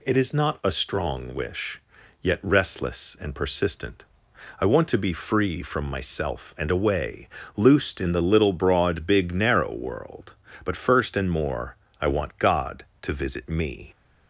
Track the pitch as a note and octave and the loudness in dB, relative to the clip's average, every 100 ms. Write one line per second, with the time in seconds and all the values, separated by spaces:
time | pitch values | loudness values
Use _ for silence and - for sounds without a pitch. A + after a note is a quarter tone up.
0 | - C3 B2+ D3 D3+ - F#2+ - - G2 | 2 2 2 0 0 0 -2 0 -2 -2
1 | F2 C2+ B1 B1+ B1 F#2+ - - _ - | -2 -4 -6 -6 -6 -6 -10 -10 _ -20
2 | - _ F2+ E2+ G2+ G2+ F#2 - C2+ - | -20 _ -2 -2 2 2 2 -2 -4 -4
3 | - - E2 C#2 C#2+ - - - A1+ - | -8 -6 -10 -6 -2 0 0 -2 -8 -14
4 | - _ _ - - - F#2+ C#3 D#3+ A#2 | -20 _ _ -20 -20 -2 2 4 4 0
5 | F#2+ E2 - A2 G2+ E2 D#2 - C#2+ C2+ | 0 -4 -2 0 0 -4 -6 -6 -6 -4
6 | - - D2+ A#1 - - D#2 F2+ G#2 F#2 | -2 -2 -4 -6 -12 -8 -2 2 2 0
7 | A#1 - - - - - A#2 C#3+ - - | -4 -10 -18 -18 -10 4 6 6 2 -2
8 | F2+ F2 F2 G#2+ G#2 E2+ F#2 F2+ F2 E2 | 0 2 4 6 6 4 4 4 2 0
9 | E2 G2+ F2 F2+ A2+ G#2 B1+ A1 B1 A1+ | 2 2 2 -2 2 2 0 -6 -8 -10
10 | - - - - - - - F2 - B2+ | -12 -16 -18 -20 -20 -10 -8 -2 4 4
11 | A2+ G2+ F#2+ D#2+ D2 A#1+ A#1+ - _ _ | 4 0 0 0 -2 -4 -8 -12 _ _
12 | D2 C#2+ D2 - G#2 D#2+ C2 - - _ | 0 0 -4 0 2 2 -2 -10 -20 _
13 | - D2 C2+ B1 - E2 D#2 - - _ | -8 -4 -4 -6 -6 -4 -4 -6 -18 _
14 | _ _ | _ _